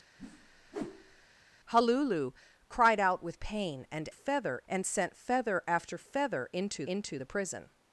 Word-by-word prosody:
Halulu 235 - +4 0.3
cried 230 -3 +7
out 185 -2 +4
with 170 -1 -9
pain 180 - -5
and 155 0 -6
feather, 280 0 -2
and 190 0 -1
sent 185 -2 0
feather 245 -8 0
after 170 0 0
feather 280 +10 -2
into 190 +3 -3
into 185 -4 -4
the 130 -2 -9
prison. 200 0 -4
195 Hz, 120 wpm, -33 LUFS, 170-235 Hz, 0.3 s, cried